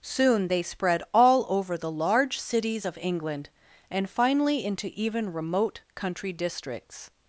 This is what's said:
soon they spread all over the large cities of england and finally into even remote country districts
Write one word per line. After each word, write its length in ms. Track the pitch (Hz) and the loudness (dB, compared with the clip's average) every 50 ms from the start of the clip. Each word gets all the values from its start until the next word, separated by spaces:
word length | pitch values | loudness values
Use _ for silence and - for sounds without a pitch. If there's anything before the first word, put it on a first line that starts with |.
soon 460 | - - - - 262 262 233 208 190 | -12 -8 0 4 4 4 6 4 2
they 160 | 175 180 180 160 | 0 0 -2 -2
spread 400 | - - - 196 180 170 175 - _ - | -6 -8 -2 0 2 2 0 -2 _ 6
all 320 | 214 247 254 262 262 - | 8 8 8 8 6 2
over 300 | - 190 196 190 180 175 | 0 -2 -2 0 -2 -4
the 140 | 165 165 160 | -4 -4 -4
large 480 | 160 156 156 175 214 247 277 262 - - | -2 -2 0 2 4 2 2 0 -2 -8
cities 480 | - - - 226 214 226 220 220 - | -6 -2 -2 0 0 0 -4 -4 -4
of 120 | 180 165 - | -6 -8 -4
england 480 | - 180 180 170 156 156 147 143 147 - _ _ _ _ - _ _ _ | -4 -2 -2 -2 -2 -4 -6 -6 -8 -12 _ _ _ _ -20 _ _ _
and 200 | - 190 196 190 | -4 -4 -4 -2
finally 540 | - - 240 262 277 285 294 294 294 269 - | 0 0 2 2 4 2 2 2 0 0 -2
into 240 | 208 202 - - | -4 -4 -4 -6
even 460 | 196 - - 214 220 214 233 220 196 165 | -8 -6 -4 -4 -4 -2 -4 -6 -4 -6
remote 480 | 165 160 165 175 190 220 208 _ - _ _ _ | -6 -4 -2 0 0 0 0 _ -12 _ _ _
country 380 | - - 185 180 - - 196 | -8 -6 -6 -6 -6 -8 -8
districts 800 | 175 165 175 175 - - - 143 120 107 _ _ - - - - _ _ _ | -6 -4 -4 -4 -4 -6 -8 -8 -10 -10 _ _ -20 -20 -20 -20 _ _ _